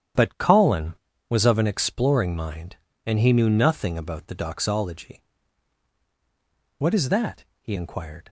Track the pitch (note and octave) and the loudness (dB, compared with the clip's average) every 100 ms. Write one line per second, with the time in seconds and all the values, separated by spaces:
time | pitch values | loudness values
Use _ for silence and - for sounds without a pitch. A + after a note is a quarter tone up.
0 | _ - A#2 _ - G#3 F3 E2+ E2 - | _ 0 0 _ 4 6 6 0 -4 -10
1 | _ _ _ A#2 A#2 A2 G#2+ - - - | _ _ _ 2 4 2 0 -2 -8 -2
2 | C3 C#3 F2+ E2 D#2+ D#2 F2 - _ _ | 0 2 0 -4 -6 -8 -14 -18 _ _
3 | - A2 B2 A#2+ A2 A2 C#3 - F#2 E2 | -2 2 4 4 4 4 2 0 -6 -6
4 | D#2+ D#2 - F2 D#2+ D#2 - G#2 F#2+ E2+ | -6 -10 -10 -8 -8 -6 -4 -2 -4 -8
5 | - - _ _ _ _ _ _ _ _ | -16 -20 _ _ _ _ _ _ _ _
6 | _ _ _ _ _ _ _ _ D3+ G3+ | _ _ _ _ _ _ _ _ 0 0
7 | C3 G3+ G#3 - _ _ - F#2 F2 - | 0 -2 -2 -8 _ _ -6 -6 -6 -8
8 | D#2+ D#2 - | -10 -16 -18